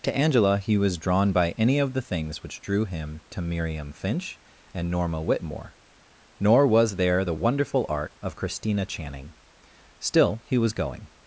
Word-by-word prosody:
To - - -1
Angela 125 -10 +4
he 105 +1 +1
was 100 -3 +1
drawn 95 +4 +2
by 90 -3 +2
any 125 +6 +4
of 140 -2 +1
the 130 - -1
things 80 -10 -5
which - - -11
drew 100 +2 0
him 80 -4 -8
to 90 - -7
Miriam 80 -3 -4
Finch - - -5 0.3
and 85 0 -3
Norma 85 -3 -2
Whitmore, - - -3 0.6
nor 115 +8 +6
was 115 -4 +4
there 90 0 +2
the 90 -3 -2
wonderful 130 - +1
art 75 0 -3
of - - -6
Christina 100 -3 -2
Channing. 75 -5 -9 0.6
Still 110 - +3
he 130 - -1
was 115 -2 +2
going. 70 - -6
95 Hz, 170 wpm, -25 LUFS, 80-110 Hz, 0.6 s, nor